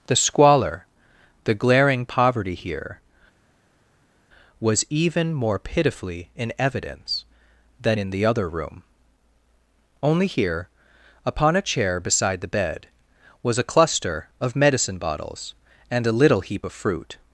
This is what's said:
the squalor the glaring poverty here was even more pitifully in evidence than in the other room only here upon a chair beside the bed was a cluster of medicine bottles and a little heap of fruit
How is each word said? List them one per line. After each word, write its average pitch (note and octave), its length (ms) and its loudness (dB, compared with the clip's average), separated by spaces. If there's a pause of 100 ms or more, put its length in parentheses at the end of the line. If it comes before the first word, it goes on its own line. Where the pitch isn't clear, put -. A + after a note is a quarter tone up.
the B2 80 2
squalor B2+ 720 4 (560)
the A2+ 100 0
glaring B2+ 520 2
poverty A#2 500 0
here - 460 -10 (1600)
was A2 300 2
even E3 440 0
more A2 240 0
pitifully F2 800 -4
in A#2 220 -6
evidence A#2+ 680 -6 (540)
than A2 200 0
in G2 140 -4
the G2 140 0
other A2 240 0
room D#2+ 340 -8 (1200)
only E3 260 2
here F2+ 420 -2 (560)
upon D3+ 320 2
a G3 40 2
chair F#2 380 -2
beside F#2+ 420 0
the - 60 -10
bed F2+ 400 -4 (560)
was A#2+ 160 0
a A#2+ 100 -4
cluster F#2 600 0 (100)
of B2+ 160 -4
medicine C3+ 440 2
bottles - 560 -8 (340)
and B2 160 -2
a A2+ 80 2
little A#2 280 6
heap F#2+ 260 -8
of F2+ 80 -10
fruit - 440 -4 (160)